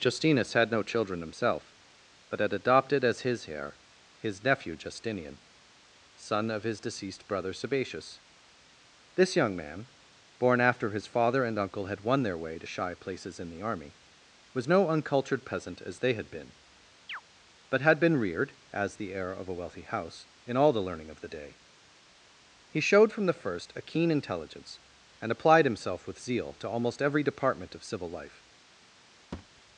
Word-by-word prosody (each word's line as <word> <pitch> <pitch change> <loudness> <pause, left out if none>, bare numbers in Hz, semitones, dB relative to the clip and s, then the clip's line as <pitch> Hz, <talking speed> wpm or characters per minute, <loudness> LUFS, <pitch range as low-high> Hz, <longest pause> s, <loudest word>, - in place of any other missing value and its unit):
Justinus 125 -1 +3
had 115 -1 +5
no 115 -2 +2
children 100 -4 -2
himself, 80 -1 -2 0.5
but - - -6
had 105 -1 +1
adopted 135 +6 +4
as 120 -3 +3
his 125 -3 -2
heir 75 -2 -9 0.4
his 105 -3 -6
nephew 135 -10 +2
Justinian, 80 -2 -8 0.8
son 110 +1 -2
of 110 -2 -4
his 115 -2 -3
deceased 100 -5 -9
brother 95 -2 -3
Sabatius. 135 +4 -4 1.0
This 185 +1 +5
young 135 - +3
man, 80 -4 -11 0.5
born 125 0 +5
after 125 -2 +4
his 105 -1 -5
father 120 +4 +3
and 115 -3 -2
uncle 100 0 -3
had 100 +1 -6
won 130 +5 +2
their 95 -8 -2
way 80 0 -8
to - - -13
shy - - -4
places - - -11
in 90 -2 -9
the 80 - -13
army, - - -6 0.6
was 130 +1 -3
no 190 +1 +6
uncultured 140 -4 0
peasant - - -7
as - - -10
they - - +3
had - - -8
been, - - -14 1.2
but 135 0 +2
had 160 +1 +7
been 165 -2 +5
reared, 95 -10 -1 0.2
as 100 -1 -3
the 100 -3 -8
heir 95 -1 -5
of 95 0 -11
a 95 - -5
wealthy 85 -1 -10
house, - - -7 0.2
in 125 +1 -3
all 150 +2 +7
the 105 - -1
learning 80 -4 -8
of 75 - -17
the - - -11
day. 75 -1 -13 1.1
He 155 - -1
showed 205 +7 +8
from 210 -3 -2
the 170 - +4
first 85 - -8
a - - -8
keen 165 +1 +1
intelligence, 145 -3 -4 0.4
and 110 +1 -4
applied 160 +6 +8
himself 110 -8 -3
with - - -11
zeal 70 - -3
to - - -8
almost 120 +2 -2
every 145 +1 +3
department 135 -2 -1
of - - -16
civil - - -7
life. - - -13
115 Hz, 170 wpm, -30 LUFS, 95-135 Hz, 1.2 s, showed